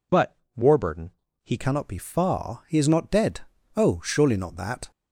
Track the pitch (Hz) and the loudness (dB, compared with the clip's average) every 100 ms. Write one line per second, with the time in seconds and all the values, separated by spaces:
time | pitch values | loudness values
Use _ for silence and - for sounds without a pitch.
0 | _ 180 - _ _ - 123 151 87 78 | _ 2 2 _ _ 2 4 4 2 -6
1 | 82 _ _ _ - 120 127 143 - 92 | -12 _ _ _ -6 -4 -2 -4 -6 -12
2 | - - 185 117 - 113 _ 156 143 160 | -6 -2 -2 -2 -6 -14 _ 0 2 0
3 | - 202 185 - - _ _ - 208 85 | 2 0 0 -4 -18 _ _ 0 0 0
4 | - - 147 101 87 85 95 127 - _ | -4 2 2 2 -4 -8 -8 -8 -12 _
5 | _ | _